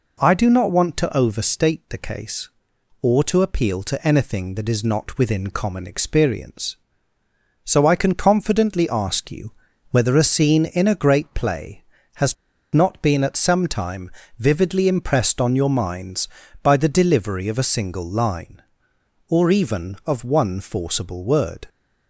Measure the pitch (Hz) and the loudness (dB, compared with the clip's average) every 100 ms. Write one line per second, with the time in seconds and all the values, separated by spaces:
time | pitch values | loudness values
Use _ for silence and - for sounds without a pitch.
0 | _ _ 143 180 240 240 196 175 175 - | _ _ 2 4 4 4 2 0 0 -2
1 | 175 139 120 104 - - 160 160 _ - | -2 0 0 0 -2 0 0 -2 _ -12
2 | - - 110 - - _ _ _ _ _ | -10 -10 -8 -8 -10 _ _ _ _ _
3 | 123 127 - 180 185 - 107 92 101 139 | 0 2 2 0 0 0 0 -2 -4 -2
4 | 156 147 120 101 92 95 107 110 113 107 | 2 2 0 -6 -6 -6 -4 -2 0 -2
5 | - - 117 101 98 - 107 92 90 - | -4 -2 -2 0 -4 -6 -6 -8 -8 -4
6 | - 156 151 107 - - - - _ _ | 0 2 2 0 -10 -10 -10 -10 _ _
7 | _ _ _ _ _ _ - 147 147 175 | _ _ _ _ _ _ 0 2 4 2
8 | 190 180 190 214 - 208 220 175 165 117 | 0 2 2 2 2 0 0 0 -2 -2
9 | 92 - - - - - _ _ _ 123 | -2 -4 -4 -14 -16 -18 _ _ _ 2
10 | 120 139 156 - 151 156 165 175 196 208 | 4 4 4 4 4 2 2 0 0 2
11 | 143 139 147 - 113 80 - 104 _ _ | 2 2 0 -4 -4 -6 -10 -18 _ _
12 | _ - 139 - _ _ _ 147 185 - | _ -2 -2 -2 _ _ _ 2 2 0
13 | 151 143 135 - - 180 175 - 90 95 | 0 0 0 0 0 2 0 -4 -6 -8
14 | 90 - - - 123 151 185 190 190 185 | -14 -18 -20 -2 0 2 0 2 0 0
15 | - 131 - - 123 131 139 131 95 90 | 0 0 0 0 0 2 2 0 -2 -6
16 | 92 92 - - - - 143 143 151 180 | -8 -6 -6 -10 -20 -2 2 2 2 2
17 | 180 139 101 95 98 113 131 - 95 92 | 2 2 0 -6 -4 0 0 0 -2 -6
18 | 85 104 117 85 - - _ _ _ _ | -4 -2 -2 -2 -10 -20 _ _ _ _
19 | _ _ _ 165 175 202 147 101 85 98 | _ _ _ 2 4 2 0 -4 -6 -10
20 | - 135 120 151 110 92 - 104 82 - | -6 -6 0 0 0 -4 -6 -6 -2 -4
21 | 90 90 95 151 87 87 - _ _ _ | -4 -8 -2 0 -2 -8 -18 _ _ _